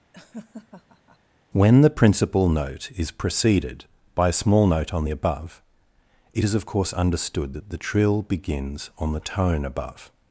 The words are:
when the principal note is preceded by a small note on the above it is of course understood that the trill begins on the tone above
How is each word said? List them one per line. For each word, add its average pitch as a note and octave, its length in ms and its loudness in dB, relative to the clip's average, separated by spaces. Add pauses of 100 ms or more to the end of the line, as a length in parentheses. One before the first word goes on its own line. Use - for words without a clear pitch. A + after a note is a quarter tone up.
(1500)
when A2 300 6
the D3+ 80 6
principal G2 580 2
note C#2+ 480 -4
is E2 140 -6
preceded - 720 -2 (300)
by F2 140 2
a F2 100 -2
small G#2 260 4
note D#2+ 300 0
on D#2 100 -2
the D2 80 -2
above D2 500 -6 (720)
it F#2 120 -2
is G#2 100 -2
of A2 140 -2
course F#2+ 260 -4
understood E2 640 -2
that D2+ 160 -14
the F2+ 80 -8
trill G#2 460 0
begins D2 760 -6
on D#2 140 -2
the D2+ 80 -4
tone E2+ 440 -2
above C2 460 -10 (200)